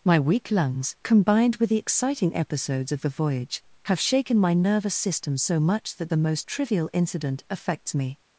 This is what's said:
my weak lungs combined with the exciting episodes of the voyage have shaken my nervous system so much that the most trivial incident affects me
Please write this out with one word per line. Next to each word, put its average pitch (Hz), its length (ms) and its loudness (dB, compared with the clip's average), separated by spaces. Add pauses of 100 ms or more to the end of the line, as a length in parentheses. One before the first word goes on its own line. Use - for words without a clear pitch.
my 170 160 6
weak 156 300 0
lungs 139 540 -2
combined 220 540 4
with 220 140 0
the 220 100 2
exciting 254 580 -2
episodes 139 560 -4
of 143 80 -4
the 147 80 -2
voyage 135 540 -4 (220)
have 185 140 0
shaken 262 380 0
my 180 160 4
nervous 202 400 2
system 147 460 -4
so 165 200 0
much 180 380 0
that 165 140 -8
the 160 80 0
most 156 320 0
trivial 190 440 -2
incident 147 560 -2
affects - 460 -6
me 135 240 -2 (200)